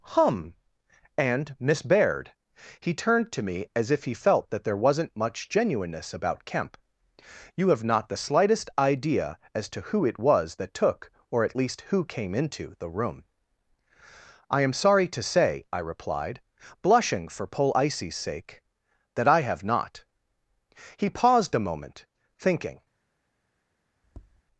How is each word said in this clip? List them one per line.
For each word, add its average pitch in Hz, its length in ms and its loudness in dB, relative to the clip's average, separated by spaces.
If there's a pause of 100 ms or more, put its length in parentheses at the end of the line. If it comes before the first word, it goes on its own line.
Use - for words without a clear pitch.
Hum! 107 520 0 (600)
And, 139 440 0
Miss 143 240 2
Baird", 117 480 2 (500)
he 170 100 -2
turned 233 400 0
to 120 120 -6
me 92 320 -6
as 117 160 0
if 147 140 0
he 120 100 -4
felt 170 340 2
that 104 140 -6
there 104 140 -2
wasn't 139 380 0
much 110 320 -4
genuineness 101 640 -2
about 87 320 -4
Kemp," - 320 -6 (800)
you 185 140 2
have 120 140 4
not 113 260 0
the 101 80 -6
slightest 202 640 2
idea 135 600 0 (160)
as 107 140 -4
to 101 140 -10
who 196 240 0
it 107 120 0
was 104 380 2
that - 180 -10
took, - 380 -2 (180)
or 117 140 0
at - 100 -2
least 127 380 -4
who 185 140 0
came 95 280 -8
into 104 440 -6
the 87 100 -10
room?"" 85 380 -6 (1200)
I 139 120 2
am 135 100 2
sorry 196 380 4
to 120 120 -6
say," 107 480 2
I 90 100 -4
replied, 82 600 -6 (420)
blushing 170 460 2
for - 180 -8
pol 139 300 0
icy's 131 400 -2
sake," - 460 -10 (540)
that 120 120 2
I 160 140 6
have 101 220 -6
not." - 420 -4 (880)
He 202 140 -2
paused 240 440 2
a 127 60 2
moment, 78 460 -8 (320)
thinking. 165 420 -2 (1800)